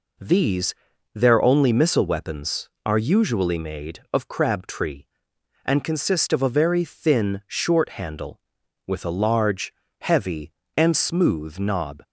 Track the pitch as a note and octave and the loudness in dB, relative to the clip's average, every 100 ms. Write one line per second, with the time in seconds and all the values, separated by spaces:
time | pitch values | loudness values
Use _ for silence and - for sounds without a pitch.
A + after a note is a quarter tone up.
0 | _ _ G2+ F#3+ C#3 F2+ F#2 - _ _ | _ _ 0 2 2 0 -4 -8 _ _
1 | _ G#2+ A#2+ A#2 B2 D3 C3+ A#2 E3+ C#3 | _ 2 4 6 6 4 4 4 2 2
2 | F2 D#2+ - D2+ D2 - - _ G#2+ G#2+ | 0 -2 -4 -8 -8 -10 -12 _ 0 0
3 | A#2 G#3+ F#3+ A2 F2 E2+ D#2+ D2+ D2+ - | 2 0 2 0 0 -2 -4 -8 -10 -12
4 | _ C3+ - - C#3+ G2+ - - E2 C#2+ | _ -4 -4 -2 0 0 -6 -6 -6 -6
5 | _ _ _ _ _ _ - C#3 D3 D#3+ | _ _ _ _ _ _ -2 -2 -2 -4
6 | - F3+ - C#3+ C3 B2+ E3 F3 E3+ - | -2 -2 0 0 2 2 2 0 -4 -2
7 | D#3+ B2+ G2+ G2 _ - - E3+ - - | 2 2 2 -4 _ -6 2 2 0 -4
8 | E2+ D#2 C#2+ - _ _ _ _ - F#2+ | -8 -6 -10 -12 _ _ _ _ -6 -4
9 | F2 F2+ G#2+ A#2 G#2+ G2 - _ _ _ | -2 0 2 2 0 -2 -8 _ _ _
10 | - D#3+ F#2+ D#2+ D2 _ _ - E3 D#3+ | 0 0 0 -6 -10 _ _ 0 2 2
11 | - E3+ E3 D#2+ D#2 E2 G2+ F#2+ D2 C#2+ | -2 2 2 0 -6 -4 -2 -2 -4 -10
12 | - | -18